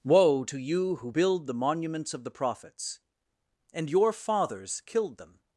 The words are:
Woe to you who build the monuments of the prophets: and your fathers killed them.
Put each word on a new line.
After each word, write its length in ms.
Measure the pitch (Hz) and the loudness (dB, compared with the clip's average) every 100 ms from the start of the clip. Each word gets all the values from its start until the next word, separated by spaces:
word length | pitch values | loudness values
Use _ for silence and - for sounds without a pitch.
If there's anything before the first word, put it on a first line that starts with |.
Woe 400 | 127 180 175 139 | 6 6 8 4
to 140 | 123 135 | -2 -8
you 400 | 131 175 185 170 | -4 -2 -2 -4
who 140 | 123 | -4
build 380 | 131 185 185 139 | 0 2 0 -2
the 80 | |
monuments 580 | 120 131 160 165 156 151 | -2 -2 -2 -4 -6 -8
of 120 | 135 120 | -10 -12
the 40 | |
prophets: 720 | - 127 110 - - - - _ _ _ _ _ _ _ | -4 -4 -4 -14 -14 -14 -14 _ _ _ _ _ _ _
and 180 | 165 156 | -8 0
your 220 | 175 220 | 4 4
fathers 720 | 220 - 214 175 101 95 - - | 0 -2 0 0 -4 -10 -12 -4
killed 320 | 226 202 117 | -4 -4 -8
them. 220 | 165 _ _ | -20 _ _